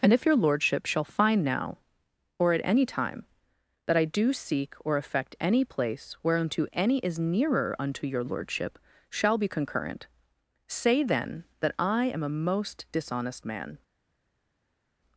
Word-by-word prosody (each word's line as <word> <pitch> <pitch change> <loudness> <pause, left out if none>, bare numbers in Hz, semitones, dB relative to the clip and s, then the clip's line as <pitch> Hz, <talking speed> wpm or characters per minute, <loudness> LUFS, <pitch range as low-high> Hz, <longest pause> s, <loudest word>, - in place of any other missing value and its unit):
And 200 - +8
if 240 +2 +5
your 315 -1 +7
Lordship 145 - +3
shall 155 - +1
find 210 +5 +3
now, 135 -3 -2 0.6
or 175 -1 +5
at 165 - +2
any 245 +9 +4
time, - - -4 0.6
that 165 - +3
I 160 - +5
do 210 - +2
seek 140 - -3
or 150 -1 0
affect 140 -1 -3
any 225 +10 +4
place 120 - -4
whereunto 165 -1 +1
any 235 +10 +3
is 175 -7 -3
nearer 215 - +1
unto 140 +1 -4
your 130 -3 -2
Lordship 125 - -4 0.3
shall 215 +2 +2
be 210 -2 +1
concurrent, 155 -6 -4 0.6
say 245 +5 +3
then 205 - -1 0.2
that 155 -2 0
I 215 +8 +2
am 205 -12 -2
a 145 - -2
most 180 +7 -2
dishonest 125 -5 -4
man. 100 -9 -7
165 Hz, 150 wpm, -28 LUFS, 145-215 Hz, 0.6 s, And